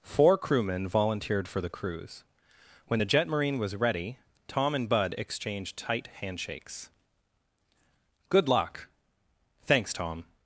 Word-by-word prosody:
Four 155 +7 +6
crewmen 95 - 0
volunteered 105 -1 0
for 95 - -4
the 90 - -5
cruise. 85 -3 -9 0.6
When 115 - +1
the 105 - +2
jetmarine 145 - +2
was 105 -2 -3
ready, 115 +1 -1 0.3
Tom 140 +2 0
and 125 -6 -2
Bud - - +2
exchanged 100 -3 -6
tight - - -3
handshakes. 95 -3 -8 1.4
"Good - - +5
luck!" - - +1 0.7
"Thanks, - - +4
Tom." 85 0 -7
105 Hz, 120 wpm, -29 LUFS, 95-130 Hz, 1.4 s, Four